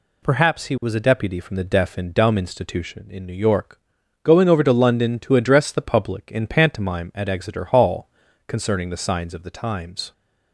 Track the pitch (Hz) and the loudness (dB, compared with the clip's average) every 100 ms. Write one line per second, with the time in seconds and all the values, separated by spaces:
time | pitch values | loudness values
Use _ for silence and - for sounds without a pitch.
0 | _ _ - 127 165 - - 131 117 110 | _ _ -2 2 2 0 -6 -6 -4 0
1 | 120 127 98 90 - 95 92 98 90 - | 2 0 0 -6 -6 -8 0 0 0 -6
2 | 90 85 113 107 90 - 92 92 87 - | -4 2 2 2 -4 -10 -8 -6 -8 -14
3 | 107 95 92 92 107 101 - - _ _ | -16 -14 -12 0 2 2 -2 -20 _ _
4 | _ _ - 170 185 160 143 120 123 120 | _ _ 4 6 6 4 4 4 4 2
5 | 117 120 - 135 120 143 - - - 110 | -2 -4 2 2 6 4 4 -8 -2 -2
6 | 101 95 - 110 110 - 160 - 95 87 | -2 -10 -8 -8 -2 2 0 0 -6 -4
7 | 87 - 98 92 87 90 90 127 98 117 | -8 -8 -6 -6 -6 -10 2 4 4 0
8 | - _ _ _ - 117 - 98 90 85 | -12 _ _ _ -8 -6 -2 -4 -4 -6
9 | - 87 85 85 87 - 117 104 87 95 | -4 -4 -4 -10 -14 -10 -8 -6 -8 -12
10 | - _ _ _ _ | -14 _ _ _ _